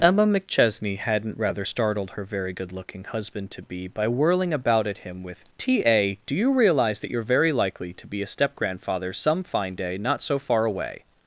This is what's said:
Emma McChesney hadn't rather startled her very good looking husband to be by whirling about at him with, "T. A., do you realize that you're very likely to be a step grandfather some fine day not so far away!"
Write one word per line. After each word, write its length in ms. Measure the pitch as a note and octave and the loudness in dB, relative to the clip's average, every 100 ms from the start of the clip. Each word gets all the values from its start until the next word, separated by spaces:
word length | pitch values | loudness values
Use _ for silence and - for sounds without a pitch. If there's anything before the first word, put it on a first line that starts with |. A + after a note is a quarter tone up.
Emma 240 | E3+ G3 | 6 6
McChesney 720 | G#3+ G3+ - - A#2 - G#2 G2 | 4 2 0 2 2 2 -4 -4
hadn't 400 | - G#2+ A2 G#2+ | 0 0 -2 -4
rather 260 | G#2 G2 | -4 -2
startled 500 | G2 - A2 G#2 F#2+ | -4 0 0 0 -4
her 120 | - | -8
very 300 | G2 G2+ F#2 | -6 -4 -4
good 180 | F#2 F#2 | -6 -8
looking 320 | F#2 - G2 | -8 -10 -12
husband 480 | F#2 A2 G#2+ G#2 G2 | -8 -6 -6 -8 -8
to 100 | - | -10
be 280 | F#2 F2+ F#2 | -10 -8 -8
by 180 | - A2 | -2 0
whirling 460 | B2 D#3 F3+ F3+ | 2 2 2 0
about 340 | D3+ A#2+ A2+ G#2 | 0 2 2 2
at 120 | G2 | -6
him 240 | F#2+ F#2 | -10 -10
with, 160 | F#2 F2 - - | -10 -12 -18 -6
"T. 260 | - B3+ | 0 2
A., 320 | A#2 A2 G2+ - | 6 4 4 -2
do 120 | - D#3 | -4 0
you 160 | B3 | 2
realize 480 | C4 G#3+ D3 A2+ G#2+ | 4 4 4 2 0
that 100 | - | -4
you're 120 | A#2+ | -4
very 280 | A2 C3 D#3+ | 2 2 4
likely 420 | C3+ G2 - F2+ | 2 0 -2 -8
to 120 | F2 - | -8 -8
be 160 | G2+ | -4
a 40 | G2 | -4
step 280 | - C#3 | 0 0
grandfather 580 | - G2+ F#2 - F#2 F#2 | 0 -4 -4 -4 -2 -4
some 300 | F#2 D3+ E3+ | 0 0 0
fine 320 | F#3 G#2+ F#2+ | -2 -2 -2
day 240 | F#2 F2+ F#2+ | -4 -4 -2
not 240 | A2+ C#3 | -2 -2
so 160 | - C#3 | -2 -2
far 280 | - A2+ A2+ | 2 2 2
away!" 360 | F#2+ B1+ G1+ _ _ | 0 -4 -8 _ _